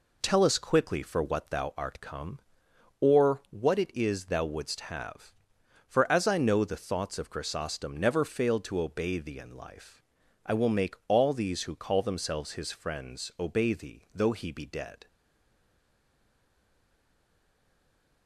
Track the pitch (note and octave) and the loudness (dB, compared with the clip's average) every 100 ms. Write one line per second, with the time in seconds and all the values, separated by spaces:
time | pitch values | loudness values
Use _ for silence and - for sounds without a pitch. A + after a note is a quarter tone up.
0 | _ _ - G3 F3+ - - D#3+ - D#2 | _ _ 0 4 4 2 2 2 2 -6
1 | C2+ F2 D2 D2+ - C#2+ C#2+ - C#2 - | -2 -2 0 -2 -2 -4 -4 -6 -8 -8
2 | - C#2+ D#2+ C#3 _ _ _ _ _ _ | -14 -10 -10 -12 _ _ _ _ _ _
3 | C#3 C#3+ C#3+ C#3 _ G2+ C3 F#3+ F#3 B2 | 6 8 6 2 _ 0 2 2 -2 0
4 | A2 G2 F#2 E2+ D#2+ D2+ C#2+ - - D2+ | 0 0 -2 -2 0 -4 -6 -10 -8 -8
5 | A#1 - - _ _ _ _ _ _ C3 | -8 -12 -20 _ _ _ _ _ _ 0
6 | C3 E3 G#3+ F#3+ A#2 G#2 G#2 D#2 - F#2 | 4 4 4 2 4 4 2 -4 -4 -2
7 | G2+ - D#2 D#2+ C#2+ D#2+ D2+ - D2+ C#2+ | -2 -6 -6 -6 -6 -4 -6 -6 -8 0
8 | G#2+ D#3 C#3+ - A#2+ A2+ - F#2 D#2+ - | 0 2 -2 0 0 0 0 -2 -2 -2
9 | E2+ F2+ D2 C2 B1+ - - - - - | -2 -2 -6 -12 -14 -16 -16 -18 -20 -20
10 | _ _ _ _ - A2 A#2 G#2 F#2 - | _ _ _ _ -4 2 2 2 0 -4
11 | - G#2+ C3+ C3+ G2 F2 - D#2 - G2 | 2 4 4 0 -2 -4 -6 -10 0 0
12 | G#2 F#2 - D#2 C#2+ - D2+ - - D2+ | 0 -4 -4 -6 -6 -10 -10 -8 -8 -8
13 | B1+ C2 - - F2 A2+ A#2 G2+ C#2+ A1+ | -10 -12 -12 -6 -2 0 0 -2 -8 -18
14 | _ F#2 G#2+ A2 F2+ D2 D2 D2+ B1 - | _ 0 0 0 -8 -8 -10 -10 -10 -14
15 | - _ _ _ _ _ _ _ _ _ | -20 _ _ _ _ _ _ _ _ _
16 | _ _ _ _ _ _ _ _ _ _ | _ _ _ _ _ _ _ _ _ _
17 | _ _ _ _ _ _ _ _ _ _ | _ _ _ _ _ _ _ _ _ _
18 | _ _ | _ _